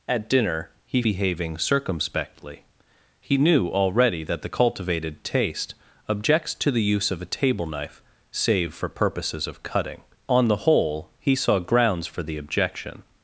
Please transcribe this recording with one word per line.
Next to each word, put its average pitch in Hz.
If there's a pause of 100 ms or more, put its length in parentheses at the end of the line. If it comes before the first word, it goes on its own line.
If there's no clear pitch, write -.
At 117
dinner 90 (140)
he 127
behaving 90
circumspectly. 80 (560)
He -
knew 135
already 98
that 85
the 90
cultivated 85
taste - (360)
objects 117
to -
the 120
use 101
of 87
a 90
table 110
knife 73 (280)
save 90
for -
purposes 82
of 76
cutting; 73 (260)
on 123
the 104
whole 82
he 135
saw 110
grounds 92
for -
the 78
objection. 90 (200)